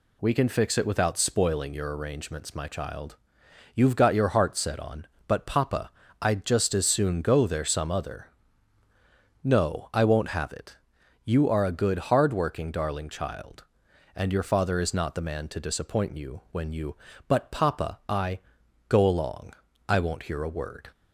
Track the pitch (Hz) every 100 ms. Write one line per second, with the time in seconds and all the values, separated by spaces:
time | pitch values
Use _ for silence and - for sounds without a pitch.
0 | _ _ 107 113 123 - 107 - 104 101
1 | 85 - - - 87 76 71 73 73 73
2 | 73 73 - 78 - 78 73 - 71 71
3 | 71 - _ _ _ - - - 131 123
4 | 120 104 101 113 92 - - 69 71 73
5 | - _ - 104 - 143 135 78 52 _
6 | - _ 107 104 - 120 - 101 92 -
7 | 98 85 82 139 107 80 76 - 78 92
8 | 71 58 - _ _ _ _ _ _ _
9 | _ _ _ _ 135 120 80 - - 113
10 | 113 110 - 85 71 - - - _ _
11 | _ _ - 123 147 107 98 85 101 90
12 | - 127 151 104 82 - 80 82 78 73
13 | 76 - 73 - - - _ _ _ _
14 | _ - 95 95 - 98 92 90 90 92
15 | 80 - 82 76 78 85 76 - - 117
16 | 101 76 69 65 _ 87 78 80 76 -
17 | - - _ 131 - - 151 - 78 -
18 | - 101 92 92 _ _ _ _ _ 107
19 | 98 87 67 50 50 - _ _ - 98
20 | 85 78 - 76 80 82 69 - - _
21 | _